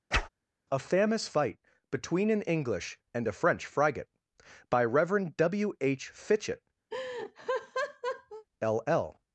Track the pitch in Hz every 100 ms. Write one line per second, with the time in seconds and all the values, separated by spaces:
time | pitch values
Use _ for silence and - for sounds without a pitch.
0 | _ - - _ _ _ _ 135 - 180
1 | 214 220 - 151 127 - _ _ _ 135
2 | - 170 214 214 - 160 127 90 - -
3 | _ 120 113 98 165 107 - - 151 104
4 | - _ _ _ - - _ 123 117 135
5 | 170 202 180 - 165 202 208 - 135 135
6 | - - - 214 - - _ _ _ 494
7 | 508 494 440 - - 523 - 508 571 -
8 | 494 494 _ 440 _ _ 110 110 - 160
9 | 80 - _